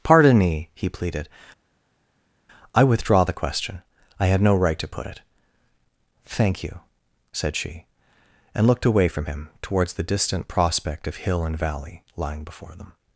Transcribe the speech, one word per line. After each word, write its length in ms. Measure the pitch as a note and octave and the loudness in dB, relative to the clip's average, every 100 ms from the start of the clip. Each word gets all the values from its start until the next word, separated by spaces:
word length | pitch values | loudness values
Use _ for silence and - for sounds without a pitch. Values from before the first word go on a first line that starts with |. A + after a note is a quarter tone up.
"Pardon 340 | - E3 D3 A#2 | 6 8 8 6
me," 320 | F#2 D#2 D#2 | 4 0 -8
he 160 | - F#2 | -6 -6
pleaded. 400 | - F2 D2+ D2 - - _ _ _ _ _ _ _ _ _ _ - - | -4 -6 -6 -10 -18 -20 _ _ _ _ _ _ _ _ _ _ -20 -2
"I 80 | - | 2
withdraw 420 | C3 A2+ - G2 | 4 2 4 4
the 100 | F2 | 4
question; 480 | - C#2+ - - F#2+ _ _ _ - | -2 -6 -6 -8 -12 _ _ _ -2
I 80 | F#2+ | 0
had 140 | F#2+ | 4
no 160 | G#2 G2 | 4 4
right 220 | F2+ D#2+ | 2 0
to 100 | - | -8
put 180 | - - | -10 -10
it." 140 | - _ _ _ _ _ _ _ _ _ _ | -14 _ _ _ _ _ _ _ _ _ _
"Thank 380 | _ - G#2+ F2+ | _ -2 -2 -2
you," 180 | D#2+ E2 _ _ _ _ _ | -8 -12 _ _ _ _ _
said 220 | - D2+ | -6 -4
she, 300 | - - E2 _ _ _ _ _ _ _ | -4 -10 -14 _ _ _ _ _ _ _
and 120 | - A2+ | 0 2
looked 200 | B2 B2 | 4 2
away 220 | G#2+ F2+ | 2 2
from 180 | - | 0
him 280 | D#2 D2 D#2 _ | -6 -8 -12 _
towards 320 | - F#2+ F2 | -4 0 0
the 100 | - | -4
distant 440 | F2 G2 - - - | -4 -2 -2 -4 -4
prospect 600 | - E2+ - E2+ D2 - | 0 0 0 -6 -8 -10
of 80 | - | -8
hill 280 | - F2 E2 | -4 -2 -4
and 120 | D#2+ | -4
valley 460 | D#2+ C#2+ C#2+ F2 _ - | -6 -6 -12 -18 _ -8
lying 280 | D2 D2+ | -8 -8
before 300 | D2+ - E2+ | -12 -16 -20
them. 200 | E2+ F2 _ _ | -18 -20 _ _